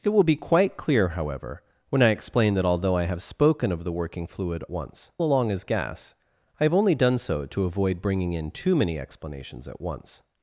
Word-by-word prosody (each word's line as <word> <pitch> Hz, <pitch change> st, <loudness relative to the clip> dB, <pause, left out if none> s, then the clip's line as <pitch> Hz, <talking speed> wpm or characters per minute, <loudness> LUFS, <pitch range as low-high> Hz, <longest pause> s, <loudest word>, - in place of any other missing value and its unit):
It 205 Hz, -, +2 dB
will 205 Hz, -1 st, +6 dB
be 160 Hz, -3 st, +4 dB
quite 175 Hz, +6 st, +2 dB
clear, 110 Hz, -, +2 dB
however, 75 Hz, -5 st, -7 dB, 0.3 s
when 135 Hz, -, +2 dB
I 120 Hz, -, +8 dB
explain 105 Hz, 0 st, +1 dB
that 95 Hz, -1 st, +1 dB
although 90 Hz, +1 st, +2 dB
I 90 Hz, -, +1 dB
have 85 Hz, 0 st, -4 dB
spoken 150 Hz, -8 st, +2 dB
of 85 Hz, -1 st, -5 dB
the 85 Hz, -, -4 dB
working 85 Hz, 0 st, -6 dB
fluid 85 Hz, -3 st, -6 dB
once -, -, -9 dB
along 135 Hz, -8 st, +2 dB
as 95 Hz, -1 st, -4 dB
gas, -, -, -4 dB, 0.4 s
I -, -, +2 dB
have 155 Hz, +2 st, +3 dB
only 195 Hz, -1 st, +5 dB
done 125 Hz, -3 st, +3 dB
so 75 Hz, -, -3 dB
to 95 Hz, +7 st, -3 dB
avoid 95 Hz, 0 st, -1 dB
bringing 95 Hz, -3 st, -1 dB
in 80 Hz, -2 st, -5 dB
too 185 Hz, -, 0 dB
many 85 Hz, -, +1 dB
explanations 70 Hz, -3 st, -11 dB
at -, -, -13 dB
once. -, -, -9 dB
95 Hz, 205 wpm, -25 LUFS, 85-135 Hz, 0.4 s, I